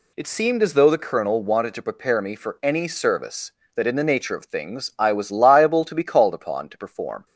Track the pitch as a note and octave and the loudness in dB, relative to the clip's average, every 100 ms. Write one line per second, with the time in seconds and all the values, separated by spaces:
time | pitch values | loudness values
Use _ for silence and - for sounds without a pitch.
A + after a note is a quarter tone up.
0 | _ - - - A3+ A#3+ G#3 C#3+ D3 D#3 | _ -14 -12 -4 -2 0 2 6 6 4
1 | - B2 G#2 A2+ G2+ A2 A2+ G#2+ A2 G#2+ | -2 -2 0 -2 0 0 0 -6 -8 -6
2 | C3 A2+ G2 A2 A2+ - C#3+ D#3 E3+ - | -2 0 -2 -8 -10 -4 -2 -2 -4 -2
3 | A#2+ F2 A#1+ - - _ _ - A2 C3 | -2 -2 -6 -14 -16 _ _ -4 -2 0
4 | D#3 C3 - F#2+ - E2 D2+ B2 - - | 0 -2 -2 -10 -8 -10 -8 -10 -12 -2
5 | G#2+ G#2 G2 G2+ B2 C#3+ D#3 E3 D#3+ - | 0 0 -4 4 6 8 6 2 -2 -6
6 | E3 D3 G#2 E2 - C2+ D2 - G2 - | 0 2 2 0 -8 -8 -10 -14 -14 -10
7 | D2+ G1+ _ | -10 -10 _